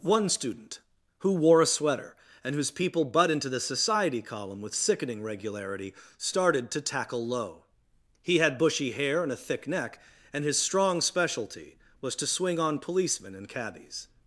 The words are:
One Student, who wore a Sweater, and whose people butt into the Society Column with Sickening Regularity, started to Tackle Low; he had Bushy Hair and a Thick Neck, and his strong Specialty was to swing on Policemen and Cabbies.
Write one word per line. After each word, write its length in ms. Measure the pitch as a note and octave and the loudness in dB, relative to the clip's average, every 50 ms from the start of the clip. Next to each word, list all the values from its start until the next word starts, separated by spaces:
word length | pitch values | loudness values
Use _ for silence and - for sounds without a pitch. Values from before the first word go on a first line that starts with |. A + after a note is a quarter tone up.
| - | 4
One 260 | E3 G#3+ A3 G#3 | 4 4 4 4
Student, 520 | F3+ - - - B2 F2+ - G#2+ - - - _ _ _ _ _ _ _ | 2 0 0 -2 -6 -6 -8 -12 -16 -16 -16 _ _ _ _ _ _ _
who 160 | _ - G3 G3 | _ 0 2 2
wore 260 | E3+ D3+ D#3+ E3 D#3+ | 6 8 8 10 8
a 60 | D#3+ | 8
Sweater, 500 | D3+ - - D3 D3 C3+ A2+ - - - _ _ - - - | 4 2 2 2 0 0 0 -4 -12 -18 _ _ -20 -20 -8
and 140 | - B2+ C#3+ | -6 -4 -2
whose 160 | D3 C#3 - | -2 -2 -4
people 320 | - - F3+ F3 - E3+ D#3 | -2 -2 -2 0 2 0 0
butt 260 | B2+ G#2+ D#3+ F3 E3+ | 4 4 4 4 4
into 200 | D#3 D3 C#3 C3+ | 2 0 0 -2
the 100 | C3 B2 | -2 -2
Society 640 | - - C3+ B2+ - - G#3+ G#3 G3+ E3 B2+ A#2 | -2 -2 -2 0 0 2 2 2 2 2 0 -2
Column 400 | G#2 - A#2+ G#2 G2+ G2 G2 G2+ | -6 -6 -10 -8 -8 -8 -8 -8
with 120 | G#2 G#2 - | -8 -6 -4
Sickening 480 | - - - G3+ - D#3 B2 A#2 G#2 | 0 2 2 2 0 0 -6 -6 -6
Regularity, 720 | G#2+ A2 G#2+ G2 G#2 G#2+ G2+ G#2 G2 G2 G2 F#2+ F#2+ F#2+ - - - - - | -6 -8 -8 -6 -6 -6 -6 -6 -6 -6 -6 -6 -8 -10 -12 -14 -20 -20 -14
started 540 | _ - - - F#3+ F#3 F3 D3+ C3 A#2+ A2 | _ -8 -2 0 4 4 4 4 4 0 -2
to 100 | - D3+ | -6 -6
Tackle 480 | C#3+ - - C3 A2+ - C3 A#2+ A#2 | -4 -4 -4 -4 -4 -4 -4 -4 -2
Low; 380 | A#2 B2 B2 A2 F2+ E2 E2 _ _ _ _ _ _ _ _ _ _ _ _ | -2 -2 -2 -4 -6 -8 -16 _ _ _ _ _ _ _ _ _ _ _ _
he 160 | _ F3 F3+ | _ 2 4
had 200 | D#3 E3 D3+ C#3 | 4 4 4 4
Bushy 340 | A#2+ E3 D#3 - - D3 B2 | 4 2 2 2 0 -4 -4
Hair 300 | A2+ C#3 C#3+ C#3 C#3+ F3 | -2 -2 -2 0 0 -2
and 100 | F3 C#3+ | -2 -2
a 120 | B2 - - | -6 -6 -4
Thick 240 | - C#3+ - - | -6 -6 -6 -4
Neck, 320 | C#3 E3+ F3+ B2 A2+ - - - - - - _ - | -4 -4 -4 -4 -6 -10 -16 -20 -20 -20 -20 _ -10
and 140 | - D3 D3 | -6 -4 -2
his 120 | D3+ C#3 | 0 0
strong 440 | - - - - F#3+ G3 F#3+ F3+ E3+ | 0 0 0 2 2 2 2 2 0
Specialty 760 | - - - F3+ E3+ D#3 - C3 G#2+ - - F2 D2+ D2 - _ _ _ _ _ | -2 0 0 0 0 0 -2 -6 -6 -8 -10 -16 -16 -18 -20 _ _ _ _ _
was 140 | - C3 - | -8 -6 -6
to 140 | - D3 | -4 -4
swing 320 | C#3 - - F#3 F#3 F3 E3 | -4 -2 -2 0 -2 0 0
on 180 | E3 D#3 D3+ | 0 0 -2
Policemen 560 | C#3 - - F3 F#3+ F#3 D#3 - - - G2 F#2+ | -4 -4 -2 0 0 0 0 -2 -6 -6 -14 -14
and 140 | F#2+ G2+ | -14 -14
Cabbies. 600 | - - C3 A#2 G#2+ F2 - - - - - - - _ _ _ | -10 -8 -8 -8 -8 -10 -12 -18 -14 -14 -14 -14 -16 _ _ _